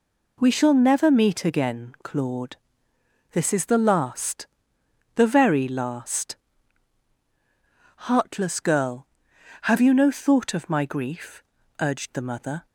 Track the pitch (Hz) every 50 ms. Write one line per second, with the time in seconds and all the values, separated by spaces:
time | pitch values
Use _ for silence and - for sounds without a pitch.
0 | _ _ _ _ _ _ _ _ 254 254 240 - 302 302 285 262 247 262 277 277
1 | 320 320 277 233 220 214 175 - - 175 151 156 135 123 117 120 117 120 - _
2 | _ - - 143 135 127 127 123 123 123 - _ _ _ _ _ _ _ _ _
3 | _ _ _ _ _ _ - 180 156 - - 196 - - 240 226 220 214 196 170
4 | 135 123 - - - - - - - _ _ _ _ _ _ _ _ _ _ _
5 | _ _ _ - 233 220 240 277 269 226 160 139 131 127 127 131 123 123 120 120
6 | 120 - - - - - - _ _ _ _ _ _ _ _ _ _ _ _ _
7 | _ _ _ _ _ _ _ _ _ _ _ _ _ _ _ _ _ _ _ _
8 | - - 247 247 - _ - - 196 175 - - _ 175 156 143 135 127 123 127
9 | _ _ _ _ _ _ _ _ _ - - - - - 226 220 247 262 262 262
10 | 277 285 254 - - - 277 262 - - - 170 - - 165 147 143 139 - 147
11 | 127 127 160 - - - - - _ _ _ _ _ _ _ - 160 143 139 135
12 | - - _ 143 123 123 120 117 - 135 143 170 _ _